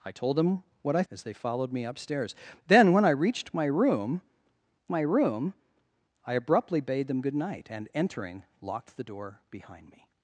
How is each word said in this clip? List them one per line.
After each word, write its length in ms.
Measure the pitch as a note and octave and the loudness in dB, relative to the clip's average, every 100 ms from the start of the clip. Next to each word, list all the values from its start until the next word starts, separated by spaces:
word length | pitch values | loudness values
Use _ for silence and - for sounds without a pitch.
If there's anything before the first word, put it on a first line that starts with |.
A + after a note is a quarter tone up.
I 80 | F#2+ | -12
told 240 | - B2+ | -4 -2
them 280 | C#3+ E3+ F#3 _ _ | 2 2 0 _ _
what 140 | C#3+ | -2
I 80 | D#3+ F#3 | -2 -2
as 140 | F#2+ | -8
they 100 | - | -12
followed 380 | G#2 B2 B2 C3 | -8 -6 -4 -4
me 120 | B2+ | -4
upstairs; 520 | A#2+ C3 - C#3+ A2 - - - - | -6 -10 -6 -6 -6 -10 -20 -20 6
then, 240 | G#3+ G3+ | 8 8
when 120 | F#3+ | 8
I 60 | G3+ | 6
reached 440 | C#3 F#3 - - | 4 2 0 -6
my 120 | E3+ D3 | -2 0
room 560 | D3 C4+ C3 G#2 F3 _ _ _ _ _ _ - | 2 2 2 -2 -4 _ _ _ _ _ _ -6
my 120 | E3+ | -2
room, 520 | D3 A3+ A3 A2 D#3+ - _ _ _ _ _ _ | 0 2 2 0 -6 -8 _ _ _ _ _ _
I 80 | - | -4
abruptly 480 | B2 A#2+ F3+ - E3 | -4 2 0 2 -4
bade 260 | C3+ C3+ C3+ | -2 -4 -2
them 140 | C3 | -2
good 140 | C#3 | -2
night, 320 | D3 F3+ - - | -2 -4 -8 -10
and, 200 | A2 G#2+ | -10 -8
entering, 500 | D3 F3+ - F#2 F#2+ - _ | -4 -4 -4 -10 -12 -18 _
locked 360 | F#2+ A2 - - | -10 -10 -10 -14
the 80 | |
door 360 | A2 G2+ G2+ G2+ _ | -12 -12 -14 -16 _
behind 400 | G2+ - F2 D#2+ | -18 -18 -20 -20
me. 180 | - _ _ | -20 _ _